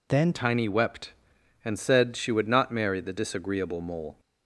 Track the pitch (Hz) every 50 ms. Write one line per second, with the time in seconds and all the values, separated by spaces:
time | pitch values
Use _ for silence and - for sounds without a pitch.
0 | _ _ 139 139 160 175 160 - 127 120 117 120 117 107 95 110 117 - - -
1 | - - - _ _ _ _ _ _ _ _ _ _ 117 107 95 - - 131 127
2 | 123 120 117 - - - 113 107 104 107 120 131 127 - 117 117 110 98 95 92
3 | 82 95 92 101 110 - - 101 85 95 98 98 92 82 87 85 85 87 87 82
4 | 78 76 - _ _ _ _ _ _